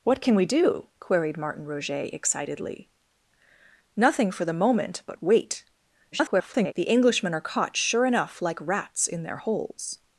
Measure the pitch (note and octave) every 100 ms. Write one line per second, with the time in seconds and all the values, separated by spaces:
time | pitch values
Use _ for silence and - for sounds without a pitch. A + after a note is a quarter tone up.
0 | - C4+ - G#3 F#3 D4 F4+ - - _
1 | - F3+ D#3 D#3 D3+ - D3+ D3 C#3+ C#3+
2 | C#3 D#3 - C#3+ D3 D3 - - - _
3 | _ _ _ _ _ _ - _ _ -
4 | B3+ - G3+ - E3 E3 G#3 A3 - F3
5 | - - D#3+ A3+ - - _ _ _ _
6 | _ - - F#3+ - - F3 - - A#3+
7 | B3 - F#3 D#3+ - A#3+ F#3 - - A#3
8 | B3+ A#3 D3 - E3+ E3 D#3 G3 - -
9 | - E3+ E3 - - G#3+ - - - -
10 | _